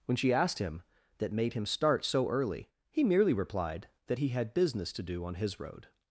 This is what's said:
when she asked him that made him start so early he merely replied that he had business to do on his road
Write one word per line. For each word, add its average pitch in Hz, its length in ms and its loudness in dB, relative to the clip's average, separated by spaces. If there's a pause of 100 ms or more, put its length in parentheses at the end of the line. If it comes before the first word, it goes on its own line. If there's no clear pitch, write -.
when 123 100 2
she 123 180 4
asked 160 260 0
him 85 240 -4 (360)
that 104 140 -2
made 113 220 0
him 107 120 -2
start - 380 2
so 131 240 0
early 120 420 -2 (200)
he 311 140 0
merely 190 300 4
replied 90 540 -2 (200)
that 123 120 -2
he 139 120 0
had 120 240 -2
business 120 400 0
to 95 100 -6
do 87 220 -4
on 87 100 -6
his 95 240 -2
road 80 280 -12 (240)